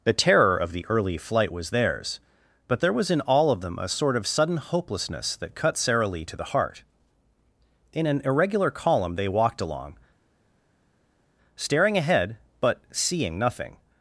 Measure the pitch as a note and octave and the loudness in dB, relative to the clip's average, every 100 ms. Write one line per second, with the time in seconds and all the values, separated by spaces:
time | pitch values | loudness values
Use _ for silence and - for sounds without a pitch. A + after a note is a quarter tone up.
0 | - A2 F3+ F#3+ G#2 F2 E2+ F2 - A2+ | 2 2 4 6 6 4 -2 -4 -2 0
1 | F#2+ E2 - A2+ A2 F2 E2 A#2+ G#2+ A1+ | 0 -4 -2 0 0 -4 -4 0 0 -2
2 | - - _ _ _ _ - B2 F3 A#3 | -8 -12 _ _ _ _ -4 0 2 0
3 | F#3 E3 - C3+ D#3+ G#2 F2+ F2 F#2 - | 0 0 4 4 4 2 -2 -6 -6 -2
4 | D3 A#2+ G#2 - D#3 E3+ - F3 E3+ G2 | 0 0 -2 0 0 -2 -2 -4 -2 -6
5 | - D2+ - - E2 - D#3 - - A#2 | -6 -6 -8 -8 -10 -2 -2 0 0 0
6 | G#2 F2 F#2 - - C3+ F2+ - _ _ | 0 -4 -8 -10 -4 -2 -2 -8 _ _
7 | _ _ _ _ _ _ _ _ _ - | _ _ _ _ _ _ _ _ _ -2
8 | D#3 C#3+ C3+ C3+ G3 G#3 E3+ - E3 C#3+ | 0 0 2 2 2 2 0 0 2 2
9 | F2 F2 G2 G2 A#2 - E2+ C#2 C#2+ - | 0 -2 0 2 0 0 -6 -6 -10 -16
10 | _ _ _ _ _ _ _ _ _ _ | _ _ _ _ _ _ _ _ _ _
11 | _ _ _ _ _ - - D3 G3+ G3+ | _ _ _ _ _ -12 -2 2 2 2
12 | D3+ D3+ F2+ A2+ _ _ B2 - _ - | 2 0 0 -6 _ _ -2 -2 _ -6
13 | - F3 G2+ E2+ A#2+ - - - _ _ | -4 -2 -2 -2 -4 -4 -12 -12 _ _